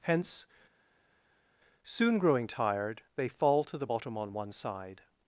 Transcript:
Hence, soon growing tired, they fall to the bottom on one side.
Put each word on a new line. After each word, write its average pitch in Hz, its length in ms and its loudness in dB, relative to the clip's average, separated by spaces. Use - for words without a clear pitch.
Hence, 170 420 0
soon 233 360 2
growing 139 280 4
tired, 107 540 0
they 131 120 -2
fall 147 360 2
to - 140 -10
the 135 80 -4
bottom 113 340 -4
on 104 160 -6
one 104 200 -6
side. 95 500 -10